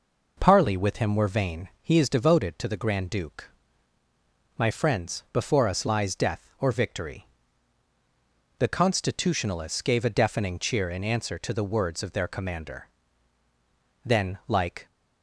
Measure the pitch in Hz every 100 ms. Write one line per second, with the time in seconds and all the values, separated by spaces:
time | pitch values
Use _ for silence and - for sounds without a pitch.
0 | _ _ _ - - 196 104 92 101 -
1 | 107 104 104 104 92 80 95 _ - 165
2 | 135 127 139 165 92 - 107 101 110 98
3 | 92 104 78 - - _ _ _ _ _
4 | _ _ _ _ _ - 113 - 160 107
5 | 87 - _ 127 - 143 113 90 110 107
6 | 101 - 110 82 _ _ 135 117 107 -
7 | 80 - - _ _ _ _ _ _ _
8 | _ _ _ _ _ _ 113 - 185 185
9 | - - 180 160 107 85 78 - - 120
10 | 113 104 107 - 101 90 - 113 90 90
11 | 104 117 - 87 - 113 101 110 90 82
12 | 92 98 90 - 92 82 73 64 - _
13 | _ _ _ _ _ _ _ _ _ _
14 | 120 113 92 98 - 101 87 - - _
15 | _ _